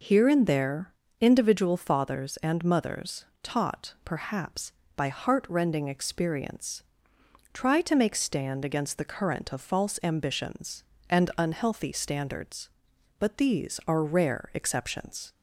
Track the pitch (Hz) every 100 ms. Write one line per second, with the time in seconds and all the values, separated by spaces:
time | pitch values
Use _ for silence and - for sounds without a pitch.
0 | - 202 247 294 196 139 135 147 185 _
1 | _ _ 233 254 220 208 185 175 - 139
2 | 139 135 135 - 160 165 170 170 - -
3 | - - - _ - 240 175 - - -
4 | - 160 - 208 156 - - _ _ -
5 | 139 - - 262 - 175 175 156 143 135
6 | - - 170 147 - - - - _ _
7 | _ _ _ _ _ - 254 302 330 294
8 | 220 - - 147 135 135 139 147 143 -
9 | 156 - 190 139 - 131 - 185 208 -
10 | 175 160 139 127 - - - - _ _
11 | _ 180 180 - 165 160 226 214 151 -
12 | - 143 139 - - - - _ _ _
13 | _ _ 214 - 277 185 - - - 160
14 | 151 175 156 117 - - - 127 - -
15 | - - - _